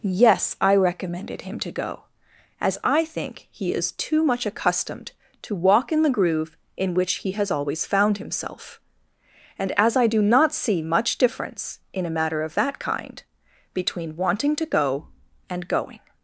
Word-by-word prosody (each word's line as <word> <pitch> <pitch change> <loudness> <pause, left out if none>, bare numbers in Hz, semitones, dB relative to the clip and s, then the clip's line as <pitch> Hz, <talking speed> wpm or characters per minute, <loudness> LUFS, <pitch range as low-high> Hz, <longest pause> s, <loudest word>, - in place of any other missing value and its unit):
"Yes, 205 +2 +4
I 195 +1 +6
recommended 180 0 -1
him - - -8
to - - -4
go, - - -6 0.5
as - - 0
I 315 +3 +3
think 320 - -8
he - - -3
is - - -1
too 310 0 0
much 245 -5 +1
accustomed 210 - -1 0.3
to 210 - -5
walk 200 - +4
in 315 0 +4
the 305 - +4
groove 165 -8 0 0.2
in 185 -2 -1
which 185 0 +2
he 190 - -4
has 205 -1 -1
always 145 +2 -1
found 205 +1 +3
himself, 205 - -7 0.8
and 195 -1 -2
as 225 +5 +4
I 245 - +5
do 220 -1 +2
not 255 +9 +5
see 205 - 0
much 170 +8 +1
difference, 250 - -1
in 185 -2 -3
a 165 -1 -4
matter 160 -1 0
of 155 0 -5
that 280 -1 0
kind, - - -5 0.5
between 170 -3 -3
wanting 205 - +1
to 320 - -1
go 140 - 0 0.4
and 180 0 -5
going. - - -2
195 Hz, 170 wpm, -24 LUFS, 175-235 Hz, 0.8 s, I